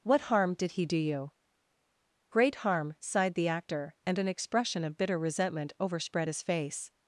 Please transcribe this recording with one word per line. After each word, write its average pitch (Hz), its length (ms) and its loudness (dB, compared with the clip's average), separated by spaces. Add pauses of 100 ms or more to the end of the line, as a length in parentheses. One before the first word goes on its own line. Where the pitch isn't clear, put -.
"What 277 180 4
harm 196 340 2
did 180 160 -2
he 180 140 -2
do 165 120 0
you?" 151 340 -2 (960)
"Great 254 260 4
harm," 160 440 0
sighed 190 360 0
the 170 120 2
actor, 165 480 -4 (100)
and 185 120 0
an 196 100 0
expression 185 560 -2
of 156 140 -4
bitter 190 220 0
resentment 160 600 -2
overspread 170 500 -2
his 156 160 -6
face. 156 480 -4 (160)